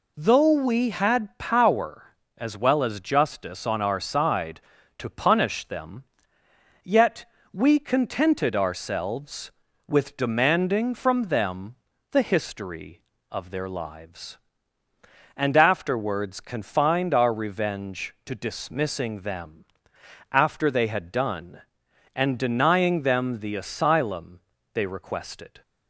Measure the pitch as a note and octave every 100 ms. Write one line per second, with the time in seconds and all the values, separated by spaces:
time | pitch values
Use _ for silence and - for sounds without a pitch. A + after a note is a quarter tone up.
0 | _ - D#3+ B3+ D#4 D4+ C4 A#3 B3 -
1 | G3+ A#3+ G#3 _ - A#3 A3+ A#2 D#2+ D2
2 | - _ _ _ A2+ G2 B2 D3+ B2 G#2
3 | - C#3 D3+ - E2+ F#2 A#2 A2 G2+ F#2+
4 | - C#3+ D#3 G#2+ E2 D#2+ _ _ _ -
5 | A2 - F3 A3 A#2+ - - F2 D#2 G#2
6 | - _ _ _ _ _ _ _ - G#3+
7 | A#3 - - _ _ F3+ C4+ D4+ - C4
8 | B3 - D#4+ D4+ B2+ G2+ F#2+ F2+ - F#2+
9 | F2+ B2 C#3+ - - _ _ _ - C#3+
10 | C#3 - A#2+ A2+ C3 E3+ F#3 G#3 A#3+ A#3+
11 | B3+ B3+ G3+ C3+ G2 F#2 G2 - _ _
12 | _ - - E3+ - - F#2+ E2 E2 E2
13 | _ _ _ G2 F2+ F#2 F#2+ F#2 D#2+ D#2
14 | E2 F2 - - _ _ _ _ _ _
15 | - - - - C#3 C#3+ E3 F#3 - A#2+
16 | G#2 G2+ G2+ - - A#2+ G2 - D3 F3
17 | F3+ C3+ A#2+ A2 G#2+ G2 G#2 G2 G2 F#2
18 | - _ - B2 A2+ - - D3+ D3+ -
19 | A#2+ G#2 G2 F2+ E2 E2 _ _ _ _
20 | - - - C3+ D3+ - D3+ B2 A2+ G#2
21 | F2 A#2+ C3 F2 F2 - _ _ _ _
22 | _ - C3+ A#2+ B2+ A#2+ D3 F3+ F3+ F3
23 | C3+ B2+ B2+ A#2 G#2 G2+ - - D3+ D#3+
24 | A#2 F2+ E2+ F2 _ _ _ A#2 G2 F#2
25 | - F2 - - - - _ _